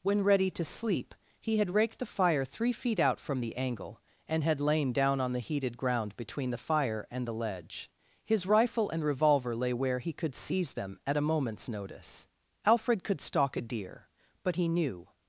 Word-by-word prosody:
When 200 +1 +3
ready 195 -1 +5
to 170 - -3
sleep 205 +4 -3 0.3
he 220 -1 0
had 205 -3 +1
raked 220 +1 +3
the 250 - -4
fire 175 -8 +3
three 225 - -1
feet 235 -1 -2
out - - +4
from 135 -5 -3
the 115 0 -5
angle, 125 -5 -4 0.3
and 160 -1 0
had 155 -3 +2
lain 150 -3 +2
down 135 0 +3
on 125 -1 0
the 125 - -1
heated 130 -2 -3
ground 120 -5 -1
between 125 +3 -4
the 120 0 -6
fire 135 -9 0
and 125 0 -4
the 115 - -3
ledge. 105 -7 -6 0.3
His 215 -4 +1
rifle 220 +1 +4
and 165 -1 -2
revolver 145 -4 +3
lay 125 +1 0
where 125 0 0
he 160 +6 -4
could 155 -4 -4
seize 180 -6 -2
them 95 -1 -7
at 140 +2 0
a 150 +1 +2
moment's 130 -8 -1
notice. 105 -5 -9 0.4
Alfred 225 -1 +4
could 195 -9 -2
stalk 140 -2 +1
a - - 0
deer, 115 -5 -8 0.3
but 180 -1 0
he 175 -1 +1
knew 150 - -1
145 Hz, 200 wpm, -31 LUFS, 125-185 Hz, 0.4 s, ready